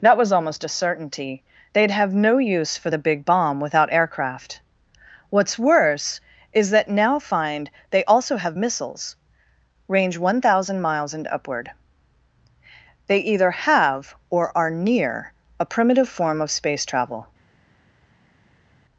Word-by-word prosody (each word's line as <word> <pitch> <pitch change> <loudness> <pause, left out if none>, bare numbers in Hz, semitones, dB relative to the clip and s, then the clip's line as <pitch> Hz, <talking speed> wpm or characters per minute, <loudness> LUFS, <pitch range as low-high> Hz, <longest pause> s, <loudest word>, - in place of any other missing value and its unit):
"That - - +8
was 240 -4 +2
almost 160 -5 0
a 160 - -6
certainty. 145 -7 -5 0.3
They'd 210 0 +4
have 200 -1 +1
no 215 +4 +4
use 185 - 0
for 170 - -6
the 160 -1 -1
big 150 -2 -1
bomb 165 -5 +2
without 150 +1 +2
aircraft." 165 -6 -2 0.7
"What's 205 +2 +1
worse 230 - +3 0.3
is 215 -3 +3
that 215 -1 +3
now 220 +8 +3
find 150 - -4 0.2
they 190 -1 +2
also 245 +6 +3
have 175 -3 -5
missiles, 235 +3 -5 0.7
range 185 -3 0
one 190 +8 +1
thousand 190 -5 +2
miles 155 -2 -2
and 155 - -9
upward. - - -7 1.4
They 200 0 +3
either 195 -3 +2
have 140 - +2
or 175 -1 0
are 165 -1 +2
near 210 +9 -2 0.3
a - - +1
primitive 250 +2 +2
form 160 -4 -2
of 155 -1 -3
space 145 -1 -1
travel." 125 -2 -5
180 Hz, 135 wpm, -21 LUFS, 155-210 Hz, 1.4 s, That